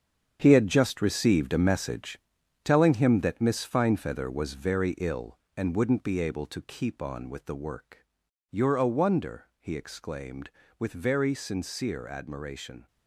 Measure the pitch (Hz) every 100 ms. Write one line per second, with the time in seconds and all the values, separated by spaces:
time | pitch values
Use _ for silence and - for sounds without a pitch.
0 | _ _ _ _ 143 135 101 139 127 -
1 | 104 - 120 87 67 82 92 92 - 58
2 | - - _ _ _ _ - 147 165 113
3 | 127 110 87 - 117 - - 127 117 104
4 | 76 67 65 69 76 67 82 95 92 -
5 | 87 65 57 _ _ - 92 87 120 123
6 | - 90 82 71 73 90 - - 123 -
7 | 71 64 62 69 - 71 76 67 _ -
8 | _ _ _ _ _ 95 131 139 127 120
9 | 190 175 78 58 _ _ - 78 - -
10 | - 73 67 65 - _ _ _ 113 87
11 | 117 139 139 135 - 95 87 - 123 73
12 | 58 69 69 71 73 67 - 62 60 _